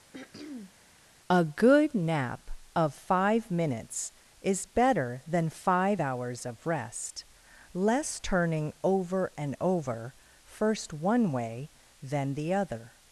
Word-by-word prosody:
A 180 -1 +7
good 260 - +6
nap 160 - -2 0.3
of 160 -5 +2
five 205 +4 +2
minutes 160 -10 -2 0.3
is 195 0 0
better 135 - +2
than 170 0 +1
five 185 +3 +2
hours 125 -4 -4
of 125 +4 -11
rest 140 -9 -4 0.5
less 225 - +1
turning 165 -5 0
over 185 -1 +1
and 145 -3 -5
over, 135 -9 -2 0.3
first 215 -4 -2
one 200 +6 +2
way, 120 +4 -5 0.3
then 140 0 -3
the 155 +5 -3
other. 120 - -3
165 Hz, 110 wpm, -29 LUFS, 135-195 Hz, 0.5 s, A